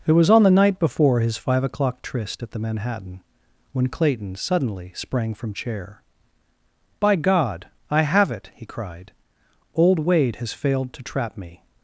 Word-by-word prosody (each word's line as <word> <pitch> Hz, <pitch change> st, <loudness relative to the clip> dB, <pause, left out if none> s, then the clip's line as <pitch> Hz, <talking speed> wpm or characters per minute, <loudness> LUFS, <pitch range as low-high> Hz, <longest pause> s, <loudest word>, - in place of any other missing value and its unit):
It 155 Hz, -, +6 dB
was 165 Hz, 0 st, +5 dB
on 225 Hz, 0 st, +9 dB
the 195 Hz, -, +7 dB
night 195 Hz, +1 st, +5 dB
before 145 Hz, -6 st, +3 dB
his 115 Hz, -1 st, -1 dB
five 130 Hz, +2 st, 0 dB
o'clock 130 Hz, -1 st, -2 dB
tryst 120 Hz, -1 st, -6 dB
at 115 Hz, -2 st, -9 dB
the 115 Hz, -, -7 dB
Manhattan, 110 Hz, -4 st, -6 dB, 0.5 s
when 130 Hz, -1 st, +1 dB
Clayton 125 Hz, -, -1 dB
suddenly 100 Hz, -, -3 dB
sprang 115 Hz, -4 st, -3 dB
from 110 Hz, 0 st, -8 dB
chair. 100 Hz, -3 st, -8 dB, 1.0 s
"By 205 Hz, 0 st, +4 dB
God! 155 Hz, -, +1 dB, 0.2 s
I 155 Hz, +1 st, +4 dB
have 195 Hz, +7 st, +3 dB
it!" -, -, -9 dB
he 115 Hz, -, -14 dB
cried. 95 Hz, -4 st, -11 dB, 0.6 s
"Old 175 Hz, +2 st, +5 dB
Wade 155 Hz, -, +2 dB
has 120 Hz, -3 st, -5 dB
failed 130 Hz, -2 st, -2 dB
to 130 Hz, -, -13 dB
trap 115 Hz, -4 st, -5 dB
me. 85 Hz, -4 st, -13 dB
125 Hz, 165 wpm, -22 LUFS, 110-160 Hz, 1.0 s, on